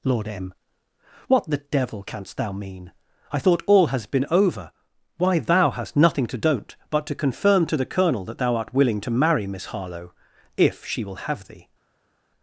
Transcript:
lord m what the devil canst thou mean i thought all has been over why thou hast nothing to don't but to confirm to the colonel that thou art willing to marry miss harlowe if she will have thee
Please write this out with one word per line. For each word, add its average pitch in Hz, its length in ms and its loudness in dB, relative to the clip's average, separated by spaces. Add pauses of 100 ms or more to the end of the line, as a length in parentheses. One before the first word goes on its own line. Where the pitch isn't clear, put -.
lord 117 240 0
m 92 260 -8 (760)
what 247 220 2
the 143 120 0
devil 123 420 -2
canst - 360 -10
thou 110 140 -2
mean 95 400 -8 (400)
i 139 80 -2
thought 175 280 2
all 196 200 6
has 117 180 -4
been 135 260 0
over 165 400 0 (460)
why 180 220 2
thou 165 320 2
hast 110 240 -8
nothing 147 320 4
to 120 100 -6
don't 135 380 -2 (140)
but 147 180 -2
to 143 80 -4
confirm 175 520 2
to 160 100 -2
the 131 80 0
colonel 151 400 0
that 110 120 -10
thou 123 180 0
art 113 180 -4
willing 123 280 2
to 117 100 -4
marry 127 360 2
miss 98 180 -8
harlowe 90 480 -8 (420)
if - 300 2
she - 180 -6
will 98 120 -8
have 110 320 -8
thee - 220 -20 (720)